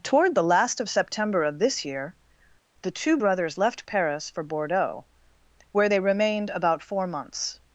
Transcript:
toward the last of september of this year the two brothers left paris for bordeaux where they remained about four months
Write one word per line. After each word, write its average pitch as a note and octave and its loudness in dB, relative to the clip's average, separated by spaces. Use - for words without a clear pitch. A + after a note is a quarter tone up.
toward E4 4
the G3 2
last F3 2
of G#3+ -4
september G3+ 0
of D3 -2
this B3 0
year C#3 -8
the F#3 -6
two D#4 0
brothers F#3 0
left G#3+ -2
paris D#3 -2
for D#3+ -8
bordeaux D3+ -4
where G#3 4
they G3+ 4
remained G#3 0
about E3+ 0
four F#3+ -4
months - -8